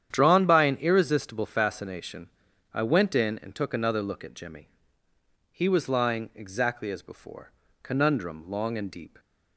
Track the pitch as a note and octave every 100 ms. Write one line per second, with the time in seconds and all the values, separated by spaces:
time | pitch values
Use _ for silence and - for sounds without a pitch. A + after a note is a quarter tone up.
0 | _ - C#3+ F#3 F3+ D#3+ D3 C3+ D#3+ F#3+
1 | C#3 D3 - A2+ G#2 - G#2+ - G2 F2+
2 | - F2+ E2+ _ _ _ _ A2 A2+ E3+
3 | G3+ C3 A2 G#2+ F#2 - D3 A#2+ A2+ A2
4 | G2+ F#2+ D2+ B1 E2+ D#2 D#2+ _ _ _
5 | _ _ _ _ _ _ F3+ F3+ C3+ B2+
6 | A#2+ A2+ A2+ - G2 G2 B2 B2 G#2+ F#2
7 | - - - - - _ _ _ - C3+
8 | D3+ C3+ F2 D#2+ E2 G2+ A2+ A#2 G2+ F2
9 | D#2+ - _ _ _